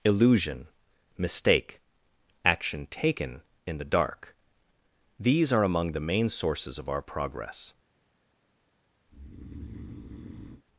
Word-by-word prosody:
Illusion, 100 Hz, -, +4 dB, 0.5 s
mistake, -, -, +2 dB, 0.6 s
action 75 Hz, -2 st, +2 dB
taken 155 Hz, -, -2 dB, 0.2 s
in 80 Hz, -4 st, -6 dB
the 75 Hz, -, -7 dB
dark, 70 Hz, -, -1 dB, 0.8 s
these 135 Hz, +6 st, +3 dB
are 110 Hz, -3 st, +5 dB
among 85 Hz, -3 st, 0 dB
the 80 Hz, -1 st, -5 dB
main 110 Hz, +7 st, +2 dB
sources 65 Hz, -10 st, -2 dB
of -, -, -12 dB
our 70 Hz, 0 st, -3 dB
progress. -, -, -7 dB
90 Hz, 90 wpm, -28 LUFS, 75-115 Hz, 0.8 s, are